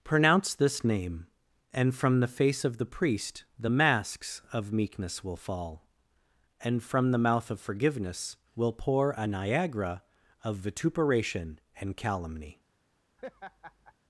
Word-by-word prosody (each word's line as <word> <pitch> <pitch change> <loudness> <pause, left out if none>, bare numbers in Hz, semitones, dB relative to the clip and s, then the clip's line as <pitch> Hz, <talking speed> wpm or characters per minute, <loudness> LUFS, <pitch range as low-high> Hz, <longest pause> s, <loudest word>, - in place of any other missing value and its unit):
Pronounce 160 +5 +6
this 140 0 +2
name, 90 -7 -1 0.5
and 130 0 +2
from 130 -1 +4
the 120 - +4
face 140 +3 +2
of 125 -5 -1
the - - -2
priest - - -2
the 115 - -3
masks 130 -3 +3
of 110 -3 -4
meekness 100 -4 -3
will 90 -3 -7
fall, 85 -2 -8 0.8
and 120 -1 -1
from 130 +1 +2
the 120 - +3
mouth 115 0 +2
of 105 - -5
forgiveness 105 - -2 0.2
will 115 0 0
pour 135 +3 +1
a 110 -4 -4
Niagara 100 - -1 0.4
of 110 -2 -3
vituperation 110 - 0 0.2
and 95 -1 -8
calumny. 80 -8 -5
115 Hz, 130 wpm, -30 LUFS, 95-135 Hz, 0.8 s, Pronounce